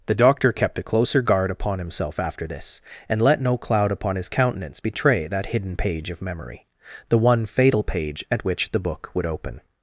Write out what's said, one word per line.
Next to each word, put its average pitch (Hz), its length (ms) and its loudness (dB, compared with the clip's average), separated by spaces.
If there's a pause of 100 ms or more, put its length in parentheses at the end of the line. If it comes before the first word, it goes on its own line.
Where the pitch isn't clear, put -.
The 107 80 2
doctor 123 360 4
kept - 280 -2
a 101 40 -6
closer 113 380 2
guard 95 300 2
upon 98 260 -2
himself 85 420 -6
after 82 280 -6
this, - 340 -10 (260)
and 110 140 0
let 135 180 4
no 123 180 0
cloud 104 340 0
upon 98 240 -2
his 92 140 -4
countenance 95 500 -2
betray 110 500 0
that 98 200 -4
hidden 98 280 -4
page 82 340 -2
of 85 120 -8
memory, 82 480 -10 (400)
the 120 100 4
one 117 260 4
fatal 127 380 4
page 76 480 -4
at 117 140 -2
which - 260 -2
the 107 80 0
book 85 340 -4
would 87 140 -2
open. 76 340 -6 (220)